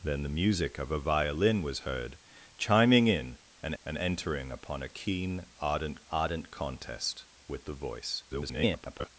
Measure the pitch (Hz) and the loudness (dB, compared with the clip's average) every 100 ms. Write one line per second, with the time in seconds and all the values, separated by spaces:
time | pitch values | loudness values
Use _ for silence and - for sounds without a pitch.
0 | 78 71 71 76 98 92 76 - 67 78 | 0 0 0 2 2 4 0 -2 -2 -2
1 | 71 76 73 76 104 107 76 65 - 65 | 2 2 2 4 4 4 0 -4 -4 -4
2 | 58 - - - - - - 107 120 123 | -6 -12 -20 -20 -20 -6 4 6 8 8
3 | 117 85 64 62 - - 78 78 - 76 | 8 4 0 -10 -18 -8 -6 -6 -4 -2
4 | 90 85 87 71 65 62 - 69 65 - | -2 -2 -2 -4 -4 -10 -8 -6 -6 -6
5 | - 92 92 90 90 - 73 76 76 71 | -4 -2 -2 -4 -8 -4 -2 0 -2 -6
6 | - 80 80 82 - - 69 65 - 58 | -4 0 0 -2 -6 -6 -6 -6 -10 -6
7 | - - - - - 71 - 69 67 57 | -6 -8 -16 -20 -10 -8 -8 -8 -8 -8
8 | - - - 69 71 123 117 - - - | -8 -8 -6 -6 -6 0 0 0 -8 -8
9 | - | -8